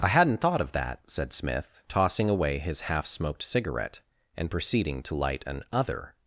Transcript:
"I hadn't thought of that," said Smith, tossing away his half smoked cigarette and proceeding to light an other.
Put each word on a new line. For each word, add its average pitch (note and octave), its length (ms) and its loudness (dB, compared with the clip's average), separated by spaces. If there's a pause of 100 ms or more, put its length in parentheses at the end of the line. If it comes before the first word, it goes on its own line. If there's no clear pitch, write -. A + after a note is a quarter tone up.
"I G2 40 4
hadn't B2 340 6
thought E3+ 200 2
of C#2 100 -2
that," B1+ 360 -4
said - 260 -2
Smith, - 540 -4
tossing G2 440 2
away D2+ 280 2
his D2+ 240 -4
half D#2 240 -2
smoked - 360 -2
cigarette C2 580 -2 (360)
and E2 140 -4
proceeding D#2+ 520 0
to - 120 -6
light C2+ 320 -2
an C#2 260 -6
other. - 420 -4 (120)